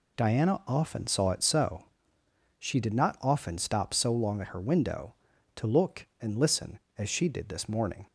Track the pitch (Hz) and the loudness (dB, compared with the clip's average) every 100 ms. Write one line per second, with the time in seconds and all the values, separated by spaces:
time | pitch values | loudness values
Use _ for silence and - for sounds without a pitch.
0 | _ - 110 120 175 196 - 135 160 - | _ 0 2 4 4 0 -2 -2 -2 -4
1 | - - 95 90 - 156 135 80 - _ | -4 0 2 2 0 2 0 -4 -16 _
2 | _ _ _ _ _ _ - 135 107 113 | _ _ _ _ _ _ -2 0 0 2
3 | 165 - 131 143 - 85 - 107 95 - | 2 2 0 0 0 -6 -2 -2 0 0
4 | 120 117 107 104 98 95 101 175 131 - | 0 0 0 -2 -6 -6 0 2 2 -4
5 | 90 _ _ _ _ - 110 135 185 - | -8 _ _ _ _ -4 4 4 4 -4
6 | - _ 113 107 151 - - - _ - | -18 _ -6 2 2 2 -4 -16 _ -8
7 | 104 - 170 - - - - 107 104 - | -4 -2 -2 -2 -8 -8 -4 -2 -2 -4
8 | - | -14